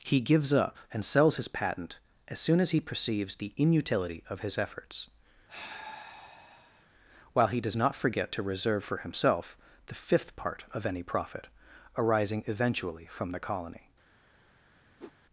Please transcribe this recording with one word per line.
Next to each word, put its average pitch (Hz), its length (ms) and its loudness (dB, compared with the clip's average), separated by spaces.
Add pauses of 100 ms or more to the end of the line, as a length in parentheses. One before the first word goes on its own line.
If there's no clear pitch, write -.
He 139 160 2
gives 143 340 4
up 117 240 2 (140)
and 107 120 -2
sells 147 320 6
his 120 120 -4
patent - 520 -4 (280)
as - 120 -4
soon 165 200 4
as 180 100 2
he 160 100 4
perceives 107 560 -2
the 104 220 -8
inutility 123 720 2
of 98 100 -6
his 104 180 -2
efforts, - 520 -8 (2250)
while 117 160 6
he 120 140 0
does 107 140 -2
not 117 200 2
forget 104 400 0
to 110 100 -2
reserve 98 400 0
for - 160 -6
himself 87 580 0 (300)
the - 80 -10
fifth - 420 0
part - 360 -6
of 107 140 -6
any 92 160 -2
profit - 460 -4 (480)
arising 110 520 2
eventually 95 580 -2
from - 240 -8
the 90 80 -6
colony. 90 520 -8 (1400)